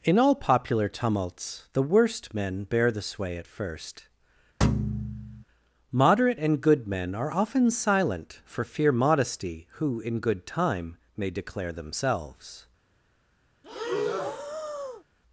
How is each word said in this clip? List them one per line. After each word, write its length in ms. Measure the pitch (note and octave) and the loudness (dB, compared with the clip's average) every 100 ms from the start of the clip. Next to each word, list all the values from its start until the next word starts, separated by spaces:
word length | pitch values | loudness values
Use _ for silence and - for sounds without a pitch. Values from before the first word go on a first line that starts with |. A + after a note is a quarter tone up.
In 140 | - G3 | 4 4
all 160 | C4+ | 4
popular 560 | C#4 - B2+ - A2+ G#2 | 4 4 2 4 0 0
tumults 760 | - A#2 G#2 F2+ - - - - | 0 0 0 -2 -8 -14 -14 -4
the 100 | C3+ | -2
worst 500 | C#3 G3+ A#3 - - | 4 4 4 -2 -8
men 300 | G#2+ G2 F#2 | -4 -4 -4
bear 280 | G2+ A#2 A#2+ | -2 2 2
the 120 | G#2 | 0
sway 340 | - - F#2 F2 | -10 -8 -6 -6
at 100 | - | -12
first. 640 | - G2 D#2 - - _ _ _ _ _ _ - - - - - - - - - _ _ _ _ | -8 -8 -8 -14 -18 _ _ _ _ _ _ 2 2 -2 -6 -8 -10 -14 -18 -20 _ _ _ _
Moderate 480 | B2+ C#3 G3+ B3 A3+ | 4 6 6 4 2
and 220 | D#3 D3+ | 0 2
good 260 | D#3 D3 G#2 | 6 4 4
men 280 | F#2 F2+ | -4 -2
are 180 | G2 C#3+ | -4 -2
often 360 | E3 A3 C4+ A#3+ | -2 0 2 2
silent 720 | A3+ - G3 E3 F2+ - - | 2 2 2 2 -2 -6 -20
for 180 | _ - | _ -8
fear 300 | A#2+ - D3+ | -6 2 2
modesty, 760 | A#2+ C3+ D#3 B2 - F#2 E2 - | 4 4 2 0 -4 -8 -8 -16
who 260 | - D3+ A2+ | -4 -4 -2
in 220 | A2+ A2+ | -4 -2
good 260 | A2+ G2 - | 0 -2 -4
time 500 | - F3 F#2+ E2 E2 _ - | -2 -2 -2 -6 -12 _ -6
may 140 | G2 | -4
declare 420 | F2 - G#2+ F2 | -4 -8 -6 -6
themselves. 920 | E2 D#2 - C3+ G2+ C#2+ - - - _ _ _ _ _ _ _ _ _ _ - - A#4 G#4+ - - - B4+ D5 D#5 D5+ D5 C#5 A4+ _ _ _ | -8 -10 -4 -2 -2 -6 -16 -20 -20 _ _ _ _ _ _ _ _ _ _ -18 -10 -4 -2 -2 -2 -6 -8 -10 -10 -10 -10 -12 -14 _ _ _